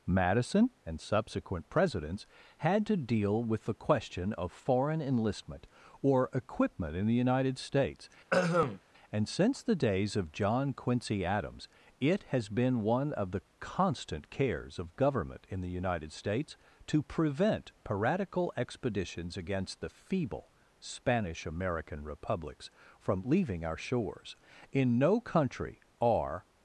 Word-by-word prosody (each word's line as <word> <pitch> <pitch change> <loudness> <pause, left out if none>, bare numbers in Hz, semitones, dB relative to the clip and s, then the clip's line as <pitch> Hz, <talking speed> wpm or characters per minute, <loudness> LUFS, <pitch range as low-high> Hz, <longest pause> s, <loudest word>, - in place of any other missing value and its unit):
Madison 120 - +4
and 80 -1 -8
subsequent - - -2
Presidents 85 +9 0 0.3
had 200 +8 +3
to 215 0 +3
deal 115 - +1
with 110 -1 -2
the - - -1
question 90 +4 0
of 90 -4 -5
foreign 145 +5 +1
enlistment 115 - -2 0.3
or 130 -2 +5
equipment 130 - -1
in 95 +4 -1
the 115 - +4
United 130 +1 +3
States, 140 -1 -1 1.0
and 105 0 0
since 205 - +2
the 230 - +3
days 105 - +1
of 90 -8 -2
John 125 +7 +1
Quincy 115 -6 -1
Adams - - -2 0.3
it 175 +10 +3
has 120 -6 -1
been 120 +1 +2
one 125 +7 +2
of 100 -3 -3
the - - -3 0.2
constant - - -2
cares 65 +7 -2
of 85 -2 -9
Government 115 - 0
in 95 - -6
the 90 -1 -5
United 90 -4 -3
States - - -3 0.3
to 150 -1 +3
prevent 165 - +1
piratical 175 - 0
expeditions 90 -7 -4
against 95 0 -5
the - - -6
feeble 185 -6 -5 0.3
Spanish 105 -9 -1
American 80 -3 -4
Republics 75 -1 -6 0.3
from 95 - -1
leaving 140 - +1
our 80 0 -3
shores. 120 -4 -4 0.4
In 125 -3 +4
no 185 - +6
country 160 - -1 0.2
are - - +2
115 Hz, 135 wpm, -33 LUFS, 95-140 Hz, 1.0 s, no